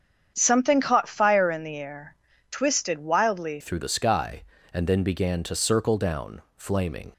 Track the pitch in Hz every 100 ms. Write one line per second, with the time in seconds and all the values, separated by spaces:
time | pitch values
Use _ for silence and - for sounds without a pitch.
0 | _ _ _ - - 240 254 277 - 240
1 | - - 208 208 180 160 160 147 143 143
2 | 151 _ _ _ _ - 285 277 - 151
3 | 156 170 226 185 160 147 - 85 - -
4 | 117 95 55 - - _ _ 90 85 95
5 | 95 85 92 87 82 92 - 113 113 107
6 | 98 73 53 53 _ _ - 98 90 57
7 | 50